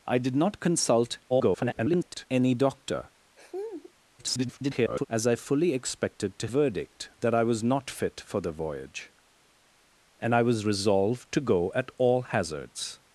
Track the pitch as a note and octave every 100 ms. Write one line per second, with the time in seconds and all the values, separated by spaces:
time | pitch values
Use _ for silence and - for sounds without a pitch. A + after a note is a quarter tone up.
0 | - B2+ B2+ C3 F3+ - F3+ E3 - A#2
1 | A#2+ - _ B2+ A#2+ F2+ B2 - A#2 F3
2 | D#3 - - B2+ B2+ B2 C3+ - - -
3 | - _ _ - - F4+ A4 F4 - _
4 | _ _ - B2+ B2 - C3+ C3+ A#2 -
5 | - A2+ A#2+ A#2 - C#3+ F3 C3 - -
6 | G2+ - G2+ - G#2+ B2+ C#3+ F2+ C#2+ _
7 | - _ A#2 A#2 A2+ A#2 A#2 C#3 - -
8 | F#2 - - G#2 F2 D#2 D#2+ C#2+ C2+ -
9 | - _ _ _ _ _ _ _ _ _
10 | _ _ A#2 A#2+ A#2+ A2+ G#2 G2+ G2+ G2
11 | G2 B2 - E3 C3 F#2+ F2 - B2+ -
12 | B2 B2+ B2 A#2 E2+ D2 B1 - - -
13 | _